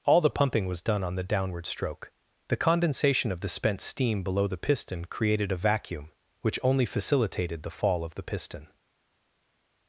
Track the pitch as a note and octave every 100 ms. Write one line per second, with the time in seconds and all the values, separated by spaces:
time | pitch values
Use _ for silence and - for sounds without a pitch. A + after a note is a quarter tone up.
0 | - E3 D3+ - C#3 A2+ F#2+ F2 - G#2
1 | F2+ F#2 F2+ G2 F#2+ F2 - - E2+ D#2
2 | - _ _ _ - A#2+ - E3+ E3 C#3
3 | C#3+ C3+ A2+ F2+ F#2+ - A2+ G2+ - -
4 | B2 G#2 F#2 F#2+ G2+ F#2 - C#3 - F2
5 | F2 - G#2+ G#2 G2 F#2 G#2 G#2+ - D#2
6 | D2+ _ _ _ A2+ - B2+ C3+ B2 G#2+
7 | - C#3 A2 - F2 E2 D#2+ - G#2 F2
8 | E2 - - G2 - D2+ D2+ _ _ _
9 | _ _ _ _ _ _ _ _